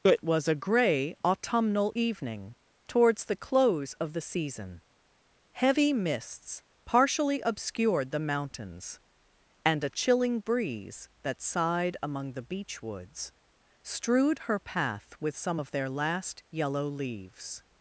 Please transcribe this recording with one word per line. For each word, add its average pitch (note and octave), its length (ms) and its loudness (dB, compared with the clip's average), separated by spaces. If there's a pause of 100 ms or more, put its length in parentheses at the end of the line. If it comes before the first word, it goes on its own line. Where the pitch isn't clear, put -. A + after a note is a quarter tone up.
It F#3 200 6
was D#3+ 240 2
a D#3+ 80 4
grey E3+ 580 2 (100)
autumnal G#3 720 2
evening A#2+ 600 -4 (320)
towards A#3 380 4
the G3+ 100 0
close A3 640 2
of D#3 140 -4
the E3 80 -2
season; A2 580 -6 (720)
heavy C#4+ 400 4
mists - 720 -4 (220)
partially C#4 560 4
obscured G#3 680 0
the D3+ 160 -2
mountains, C3+ 760 -6 (640)
and D3+ 180 4
a C#3+ 60 0
chilling B3 500 2
breeze, C3+ 680 -4 (140)
that C3+ 180 -4
sighed F3 600 0
among C#3 300 -6
the B2+ 100 -8
beech F#3+ 400 -10
woods, G2 520 -10 (480)
strewed C4+ 680 0
her G#3 100 0
path B2+ 600 -4
with D3+ 160 -2
some E3+ 240 -2
of D3 140 -4
their C3+ 180 -2
last D3+ 600 -4
yellow C#3+ 360 -2
leaves. B2 760 -8 (180)